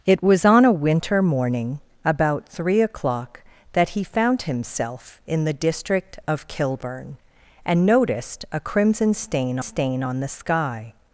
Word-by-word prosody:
It 190 Hz, -1 st, +5 dB
was 195 Hz, 0 st, +5 dB
on 230 Hz, +4 st, +9 dB
a 250 Hz, -, +8 dB
winter 165 Hz, +3 st, +1 dB
morning, 125 Hz, -5 st, -1 dB, 0.2 s
about 155 Hz, -2 st, 0 dB
three 190 Hz, +2 st, +1 dB
o'clock, 125 Hz, -, -3 dB, 0.3 s
that 175 Hz, -2 st, +3 dB
he 205 Hz, -, -4 dB
found 230 Hz, +7 st, 0 dB
himself 125 Hz, -3 st, -6 dB
in 160 Hz, 0 st, -1 dB
the 155 Hz, 0 st, -1 dB
district 180 Hz, +6 st, -2 dB
of 155 Hz, -2 st, -3 dB
Kilburn, 130 Hz, -1 st, -6 dB, 0.5 s
and 175 Hz, +1 st, +2 dB
noticed 225 Hz, -, +1 dB
a 155 Hz, -, -3 dB
crimson 215 Hz, +4 st, +2 dB
stain 130 Hz, -9 st, -3 dB
stain 130 Hz, -1 st, -3 dB
on 130 Hz, 0 st, -4 dB
the 135 Hz, -, -4 dB
sky. 120 Hz, -12 st, -4 dB
160 Hz, 145 wpm, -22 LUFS, 130-195 Hz, 0.5 s, on